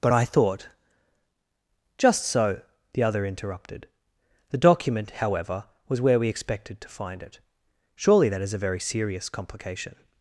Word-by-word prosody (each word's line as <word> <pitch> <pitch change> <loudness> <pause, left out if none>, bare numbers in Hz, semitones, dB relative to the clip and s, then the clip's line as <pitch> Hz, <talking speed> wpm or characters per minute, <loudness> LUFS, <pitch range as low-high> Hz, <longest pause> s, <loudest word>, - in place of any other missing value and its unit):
"But 120 - +4
I 120 -1 +5
thought" 95 -5 +1 1.3
"Just - - +5
so," - - +1 0.3
the 125 - +1
other 105 -3 0
interrupted. 95 -1 -10 0.6
"The 140 - -3
document, 130 -9 +4
however, 100 -1 -3 0.2
was 130 -2 -2
where 125 -2 +5
we 115 -1 0
expected 105 -2 -6
to - - -14
find 95 -3 -10
it." - - -19 0.6
"Surely 205 - +6
that 95 -2 -4
is 100 +2 -5
a - - -3
very 95 -2 -3
serious 105 -4 -3
complication?" - - -10
105 Hz, 145 wpm, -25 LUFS, 95-120 Hz, 1.3 s, Surely